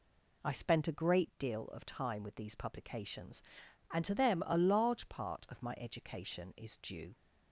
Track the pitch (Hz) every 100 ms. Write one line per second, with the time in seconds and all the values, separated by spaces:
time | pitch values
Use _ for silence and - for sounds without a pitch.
0 | _ _ _ _ 147 143 - 160 156 147
1 | 165 185 - _ 135 110 - 110 - -
2 | 127 107 104 - 107 - 117 - - 120
3 | 104 - 90 - - - - _ _ 170
4 | 165 202 262 170 - 170 180 208 233 240
5 | - - 98 85 - - 120 - 120 -
6 | - 101 92 - 90 - 113 - - 82
7 | 82 - _ _ _